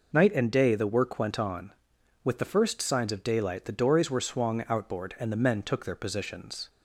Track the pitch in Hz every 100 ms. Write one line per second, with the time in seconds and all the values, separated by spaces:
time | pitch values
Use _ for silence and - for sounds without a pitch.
0 | _ 151 202 202 120 131 131 104 107 117
1 | 123 - 107 104 104 87 92 _ _ _
2 | _ _ 135 - 151 196 220 - - 131
3 | 113 101 - 113 98 92 - 104 123 160
4 | 151 127 - 127 117 113 - 113 - 92
5 | 92 - 117 107 127 107 - 131 - 87
6 | 101 101 - 90 - - - _